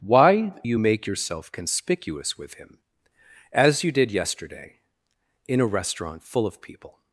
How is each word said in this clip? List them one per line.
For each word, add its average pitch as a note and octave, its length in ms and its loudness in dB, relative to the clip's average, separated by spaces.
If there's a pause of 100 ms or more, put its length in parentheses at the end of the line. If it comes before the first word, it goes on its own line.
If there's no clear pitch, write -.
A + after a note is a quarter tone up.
Why F3+ 600 6
you A#2 160 0
make A2 320 2
yourself F2 440 -8
conspicuous - 840 -6
with - 180 -16
him, - 240 -20 (760)
as C#3+ 300 4
you E3+ 80 0
did C3 200 2
yesterday, E2 720 -6 (680)
in C3 140 0
a B2 40 4
restaurant F#2 580 -4
full A#2 220 -2
of F#2+ 160 -8
people?" - 380 -20 (140)